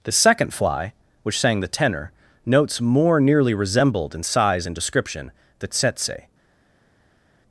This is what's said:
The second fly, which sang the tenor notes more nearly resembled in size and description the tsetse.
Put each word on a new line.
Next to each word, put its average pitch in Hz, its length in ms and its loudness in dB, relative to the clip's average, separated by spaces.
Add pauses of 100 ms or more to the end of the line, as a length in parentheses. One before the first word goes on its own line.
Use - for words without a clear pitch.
The 113 80 -6
second - 400 4
fly, 82 420 -2 (280)
which - 180 -4
sang 113 200 2
the 92 80 -2
tenor 92 440 -4 (320)
notes 135 380 0
more 143 400 4
nearly 135 320 4
resembled 101 640 0
in 82 80 -8
size 95 440 0
and 87 80 -8
description - 600 -6 (260)
the - 80 -10
tsetse. - 640 -6 (1200)